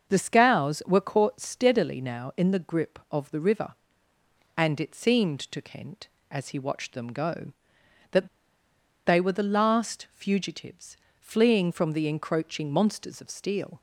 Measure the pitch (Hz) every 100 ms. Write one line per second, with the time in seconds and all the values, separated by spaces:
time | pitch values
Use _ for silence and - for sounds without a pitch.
0 | _ 190 - 226 247 202 143 156 - 190
1 | - 214 208 - - - 247 240 147 -
2 | 127 120 127 - 180 196 151 165 147 -
3 | _ 147 139 156 175 220 - - _ _
4 | _ _ _ _ _ - 160 147 151 -
5 | 233 240 190 139 - 151 - - 135 180
6 | - _ _ 143 - 147 131 - - 127
7 | 120 113 165 - 143 - _ _ _ _
8 | _ 185 190 _ _ _ _ _ _ _
9 | - 175 185 185 202 202 220 226 220 -
10 | - _ - 196 175 156 - - - -
11 | _ _ - 220 240 214 175 - 160 156
12 | 151 151 - 160 - - 151 147 208 -
13 | - - - - 185 202 - -